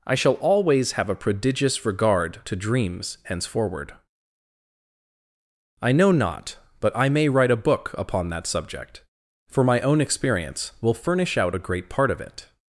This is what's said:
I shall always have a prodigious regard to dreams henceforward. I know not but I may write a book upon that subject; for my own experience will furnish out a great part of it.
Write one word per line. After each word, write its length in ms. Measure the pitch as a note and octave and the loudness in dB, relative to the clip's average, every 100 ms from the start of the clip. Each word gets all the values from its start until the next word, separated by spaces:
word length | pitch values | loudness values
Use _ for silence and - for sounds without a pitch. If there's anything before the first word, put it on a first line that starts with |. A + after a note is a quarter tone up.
I 100 | - | -2
shall 180 | C3+ C#3+ | 2 2
always 600 | - D#3 G3 F3+ C#3 B2 | 2 2 2 4 2 0
have 160 | - G2 | -2 -2
a 60 | |
prodigious 720 | F#2+ - G2+ C3 C3 C#3 - | -2 -2 0 -2 0 -2 0
regard 560 | A#2 F#2+ A2 F#2+ E2 - | -4 0 2 2 -2 -8
to 100 | - | -8
dreams 640 | F#2 G#2+ B2+ F#2+ F2+ F#2 - | -6 -2 0 -2 -6 -12 -12
henceforward. 680 | - F2+ - A#2 G#2+ D#2+ C#2+ - _ _ _ _ _ _ _ _ _ _ _ _ _ _ _ _ _ _ | -8 -6 -4 -4 -4 -6 -12 -16 _ _ _ _ _ _ _ _ _ _ _ _ _ _ _ _ _ _
I 120 | A#2 | 0
know 200 | C#3 G3 | 4 4
not 440 | E3 F#2+ C#2+ - - _ _ | 4 0 -4 -14 -16 _ _
but 160 | A2 - | -2 2
I 120 | C3+ | 2
may 200 | D3 D3+ | 2 4
write 240 | C3 B2+ | 4 4
a 40 | A#2 | 4
book 380 | D3+ C3 - - | 2 0 -2 -8
upon 340 | F#2+ F#2+ F2 | -4 -2 -2
that 140 | E2+ | -6
subject; 600 | - E2+ D#2 C2+ - - _ _ _ _ _ | -4 -6 -6 -14 -14 -20 _ _ _ _ _
for 160 | - | 2
my 160 | B2+ A#2+ | 4 4
own 220 | C3+ D3+ | 2 2
experience 680 | C#3 - C3+ G2+ D2+ C2+ - - | 2 -2 0 0 -2 -10 -12 -2
will 100 | A#2 | -2
furnish 460 | A2+ - F3+ F3 - | 0 -2 0 0 0
out 180 | F#2 | 0
a 40 | F#2 | -2
great 300 | - F2+ - | -4 -6 -4
part 220 | - C3+ | 0 0
of 100 | F2 | 0
it. 280 | - - - _ | -6 -16 -20 _